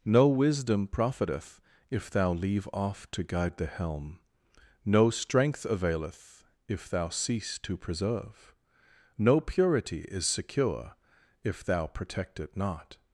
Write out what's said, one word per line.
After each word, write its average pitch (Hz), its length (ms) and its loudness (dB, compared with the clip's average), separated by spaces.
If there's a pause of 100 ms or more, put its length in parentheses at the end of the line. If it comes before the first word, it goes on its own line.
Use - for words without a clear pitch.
No 120 240 8
wisdom 131 600 2
profiteth, 98 720 -4 (300)
if 107 180 -4
Thou 92 240 2
leave 95 400 -2
off 98 380 -4
to 92 120 -4
guide 87 340 -2
the 82 100 -2
helm. 78 540 -6 (640)
No 110 280 6
strength 139 540 0
availeth, 82 760 -4 (240)
if - 220 -6
Thou 87 200 -2
cease - 500 -4
to 92 180 -6
preserve. 98 800 -6 (600)
No 127 240 6
purity 151 600 0
is 92 240 -6
secure, 92 680 -2 (480)
if 104 220 -6
Thou 87 220 0
protect - 520 -8
it 76 160 -10
not. 92 440 -6 (140)